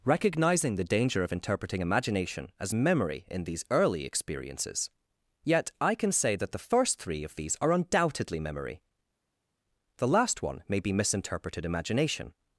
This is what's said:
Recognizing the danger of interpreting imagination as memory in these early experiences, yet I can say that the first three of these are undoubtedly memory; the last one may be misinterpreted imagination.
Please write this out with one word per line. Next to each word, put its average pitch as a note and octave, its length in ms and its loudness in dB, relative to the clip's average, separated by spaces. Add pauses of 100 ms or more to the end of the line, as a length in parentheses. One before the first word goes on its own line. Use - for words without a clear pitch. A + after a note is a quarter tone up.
Recognizing D#3+ 720 2
the F#2 200 2
danger A#2 260 2
of F2 80 -2
interpreting F#2 480 -2
imagination F#2 800 0
as G2 140 -4
memory A2+ 580 0
in F2+ 140 -4
these E2 260 -6
early A#2+ 360 2
experiences, - 840 -6 (540)
yet D#3+ 280 0 (100)
I F#3 120 2
can G3+ 200 0
say G#2+ 240 2
that F#2+ 160 -4
the - 120 -8
first A#3+ 320 2
three D#2 240 -4
of D#2 140 -8
these D#2 240 -4
are D#3 140 2
undoubtedly E3 640 0
memory; C#2+ 400 -6 (1160)
the B2 100 2
last G#3+ 340 2
one C#2 260 -4
may G2+ 120 2
be G2 120 0
misinterpreted F#2+ 760 -2
imagination. F2 680 -2 (240)